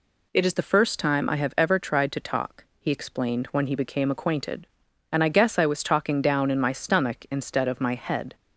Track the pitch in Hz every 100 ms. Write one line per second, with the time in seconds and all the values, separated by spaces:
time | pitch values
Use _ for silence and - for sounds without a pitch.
0 | _ _ _ 190 180 175 - 196 226 -
1 | 151 143 - 147 139 - 165 190 - 147
2 | 139 - - 123 123 - _ _ - 143
3 | - - 123 120 127 143 139 135 131 143
4 | 139 135 175 156 - - - _ _ _
5 | _ 165 160 175 226 - 156 147 - 156
6 | - 143 143 139 139 135 127 131 - 190
7 | 127 120 - 139 - 135 127 123 127 120
8 | - 127 - - _